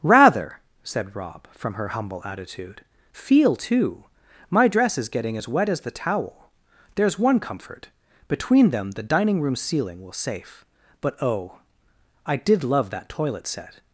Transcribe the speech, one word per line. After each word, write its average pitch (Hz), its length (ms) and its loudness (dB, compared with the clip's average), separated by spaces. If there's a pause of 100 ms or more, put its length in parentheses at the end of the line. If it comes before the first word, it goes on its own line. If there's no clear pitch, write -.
"Rather!" 151 580 6 (220)
said 98 320 -6
Rob, 87 380 -12
from 104 220 -8
her 104 140 -6
humble 95 360 -8
attitude. 95 580 -12 (280)
"Feel, 269 440 4
too. 156 500 -2 (440)
My 233 180 4
dress 214 300 0
is 113 120 -6
getting 113 280 -4
as 107 120 -8
wet 170 200 -2
as 170 140 -4
the 123 80 -6
towel. - 600 -6 (440)
There's 202 240 0
one 247 200 2
comfort: - 520 -10 (360)
between 247 440 4
them 98 220 -4
the 107 100 -10
dining 185 400 0
room 139 140 -2
ceiling 98 460 -4
will 92 120 -16
safe; - 500 -10 (380)
but - 200 -4
oh, 107 380 -4 (640)
I 143 140 -2
did 196 260 2
love 127 240 0
that 95 220 -12
toilet 135 360 -6
set!" - 360 -12 (120)